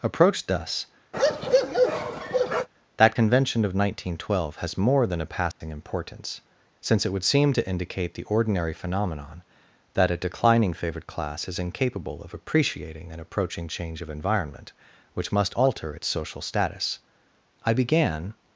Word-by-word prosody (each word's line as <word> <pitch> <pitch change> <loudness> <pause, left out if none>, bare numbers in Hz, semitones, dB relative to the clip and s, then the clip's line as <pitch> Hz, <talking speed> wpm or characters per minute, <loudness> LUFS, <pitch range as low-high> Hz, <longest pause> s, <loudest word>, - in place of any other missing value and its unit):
Approached - - +4
thus, - - -2 2.1
that 110 0 +8
Convention 120 -1 +4
of 95 -1 -3
nineteen 95 -4 -1
twelve 85 -7 -2
has 85 +1 -5
more 125 +4 +4
than 85 -2 -3
a 80 - -3
passing 80 +2 -4
importance, 75 0 -7 0.4
since - - +2
it - - 0
would 95 -1 -3
seem 140 +6 +5
to 115 -6 0
indicate 90 -1 -3
the - - -8
ordinary 105 -7 +1
phenomenon, 90 -4 -4 0.5
that 90 -2 +4
a 85 - 0
declining 110 +1 +3
favored 85 -2 -6
class 75 +3 -5
is 90 +1 -5
incapable 90 - -3
of - - -15
appreciating 80 +1 -1
an 80 - -11
approaching 85 0 -4
change 80 0 -6
of 80 - -8
environment 80 0 -3 0.4
which - - -4
must 100 -1 +2
alter 115 - +1
its - - -4
social - - -3
status. - - -1 0.6
I 115 - +3
began 120 - +1
90 Hz, 140 wpm, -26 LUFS, 80-110 Hz, 2.1 s, that